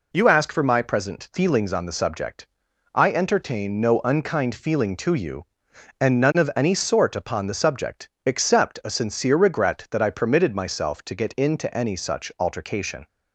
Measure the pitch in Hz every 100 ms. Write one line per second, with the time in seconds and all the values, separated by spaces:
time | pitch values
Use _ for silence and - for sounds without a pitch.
0 | _ 165 233 151 151 - 139 120 117 110
1 | 98 - - - 185 127 101 90 87 82
2 | 85 82 60 - - _ _ _ _ 117
3 | 175 139 185 202 - 113 101 104 117 117
4 | 123 151 147 160 123 110 156 156 107 92
5 | 165 160 82 67 - _ _ - - _
6 | 135 123 135 170 143 123 147 190 - 226
7 | 139 104 - 110 98 - 160 135 64 -
8 | - _ - 127 - 233 - - 110 -
9 | 110 - - 151 196 131 92 80 - 110
10 | 107 - 117 147 175 98 92 - 78 73
11 | - 101 107 - 143 156 - 113 120 92
12 | - 69 - - 90 - - 107 - 67
13 | 76 _ _